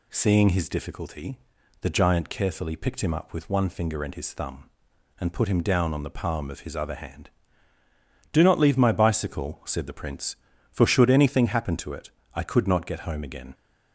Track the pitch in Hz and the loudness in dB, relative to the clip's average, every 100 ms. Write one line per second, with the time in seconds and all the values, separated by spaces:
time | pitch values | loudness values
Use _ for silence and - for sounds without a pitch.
0 | _ - 107 104 104 90 82 87 - - | _ -2 4 6 6 4 0 -4 -6 -10
1 | 82 - 85 135 _ _ _ _ 90 82 | -12 -10 -10 -10 _ _ _ _ -4 2
2 | 90 87 80 - 95 - 80 80 127 - | 4 4 0 -4 -4 -2 -8 -4 -6 -4
3 | 87 80 - 82 - 98 95 - 85 78 | -4 -4 -6 -12 -4 -2 -2 -2 -4 -4
4 | 73 65 - - 71 67 - _ _ _ | -6 -8 -12 -8 -10 -10 -20 _ _ _
5 | _ _ 90 - 98 92 82 90 85 76 | _ _ -6 -2 0 0 0 0 0 -4
6 | 71 - 90 80 69 69 - 76 76 71 | -6 -6 -4 -4 -6 -10 -10 -8 -8 -8
7 | 69 69 76 _ _ _ _ _ _ _ | -12 -16 -20 _ _ _ _ _ _ _
8 | _ _ _ 151 180 175 147 127 120 92 | _ _ _ 4 6 6 4 4 2 4
9 | 110 107 101 - 71 - - 87 71 - | 2 2 -4 -6 -8 -10 -6 -6 -6 -8
10 | 73 69 - - _ _ _ - 123 - | -10 -8 -12 -14 _ _ _ 2 4 6
11 | 123 135 139 135 120 120 - 82 76 69 | 6 6 4 4 0 0 -2 -4 -6 -12
12 | - _ _ - 80 123 95 90 - 80 | -14 _ _ -8 0 0 2 0 0 -8
13 | - 78 71 65 65 - _ _ _ | -6 -6 -6 -10 -14 -18 _ _ _